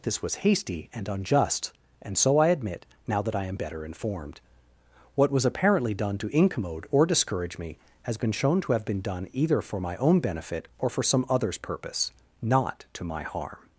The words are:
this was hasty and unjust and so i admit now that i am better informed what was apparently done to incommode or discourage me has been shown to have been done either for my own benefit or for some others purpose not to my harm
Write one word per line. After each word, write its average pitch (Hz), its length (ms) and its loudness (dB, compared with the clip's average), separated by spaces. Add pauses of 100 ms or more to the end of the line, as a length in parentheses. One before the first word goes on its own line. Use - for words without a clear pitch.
this - 180 -2
was 85 140 -4
hasty 95 580 0
and 104 140 -6
unjust 101 640 0 (300)
and 98 160 -6
so 143 220 4
i 156 80 6
admit 123 380 -2 (200)
now 104 160 2
that 104 140 -2
i 98 80 -2
am 95 120 -4
better 80 280 -6
informed 80 560 -6 (760)
what 139 180 4
was 131 120 2
apparently 127 500 2
done 101 240 -2
to 107 120 -6
incommode 107 600 2
or 143 160 6
discourage 92 520 -2
me 82 200 -8 (260)
has 117 120 -2
been 110 160 0
shown 165 300 2
to - 100 -2
have 107 140 0
been 101 160 -2
done 92 300 -4
either 147 300 2
for - 180 -6
my 90 180 -4
own 160 220 6
benefit 82 480 -4 (100)
or 127 100 0
for - 140 -2
some 127 260 2
others 123 300 0
purpose - 540 -6 (300)
not 120 520 0
to - 100 -8
my 80 180 -4
harm - 380 -8 (180)